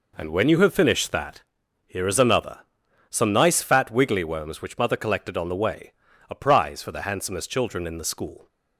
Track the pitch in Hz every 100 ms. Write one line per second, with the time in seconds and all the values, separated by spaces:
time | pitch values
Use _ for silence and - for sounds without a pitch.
0 | _ - 78 82 127 165 196 - 151 -
1 | - 90 71 - _ _ _ _ _ 92
2 | 92 104 123 95 - - _ _ _ _
3 | _ - 110 104 170 - - 135 127 113
4 | 135 101 80 80 78 78 92 - 120 -
5 | 113 95 - 92 87 92 107 - - _
6 | _ _ _ - 139 135 73 73 - 82
7 | 98 98 - 90 - 131 117 92 85 82
8 | 78 - 87 - _ _ _